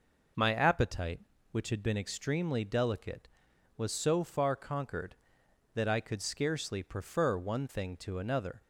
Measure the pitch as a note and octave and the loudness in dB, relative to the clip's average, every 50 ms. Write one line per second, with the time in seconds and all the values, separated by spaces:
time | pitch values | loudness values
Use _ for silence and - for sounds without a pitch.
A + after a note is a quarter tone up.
0 | _ _ _ _ _ _ _ A2+ A2 A2 A2 A#2 C3+ E3 F3 - B2 - - - | _ _ _ _ _ _ _ 2 4 4 4 6 4 4 6 4 0 0 0 -4
1 | F2+ E2 E2+ - - _ _ _ _ _ - A2+ - - A#2 G#2 G#2 A#2 G#2 G#2 | -2 -4 -4 -6 -10 _ _ _ _ _ -4 -4 0 0 -4 0 0 0 0 0
2 | G2 - - - - C3+ C#3+ E3 F3+ E3 C#3 A#2 A2 G2 A2+ A#2+ B2 A#2+ G#2+ - | -2 -4 -8 -6 -2 -2 0 0 0 0 0 0 0 0 2 2 2 2 0 -2
3 | - - - - - - - _ _ _ _ _ _ _ _ - A2+ G#2+ - - | -4 -10 -10 -10 -12 -20 -20 _ _ _ _ _ _ _ _ -4 -4 -2 -2 0
4 | - D3+ D#3+ F3 E3+ - - - C#3+ C#3 C3+ - - - D3 C#3+ C#3 - - E2+ | 4 4 4 4 2 0 0 0 2 2 0 -2 -4 -4 -4 -4 -4 -4 -4 -6
5 | F#2 F#2 - _ _ _ _ _ _ _ _ _ _ _ _ A2+ A2 G#2+ G#2+ A2+ | -6 -6 -12 _ _ _ _ _ _ _ _ _ _ _ _ 0 2 2 2 0
6 | - - A2+ G2+ - - - - C#3+ D3+ D#3+ C#3+ - - G#2 G2 F2+ _ - G2+ | 0 -2 -6 -4 -4 -6 -2 0 0 0 0 -2 -4 -4 -4 -4 -4 _ -6 -8
7 | - - - E3+ E3 C3+ G2+ F2+ F2 G2+ A2 B2+ C#3 C3 - G#2+ F#2+ F#2 F2+ - | -8 -2 0 2 2 4 2 0 0 -2 -2 -2 -2 -4 -4 -4 -4 -4 -8 -8
8 | - - F#2 F2+ F#2+ A2+ C3+ C3+ G2 F2+ - - _ | -8 -6 -4 -4 -2 -2 -2 -2 -2 -4 -10 -10 _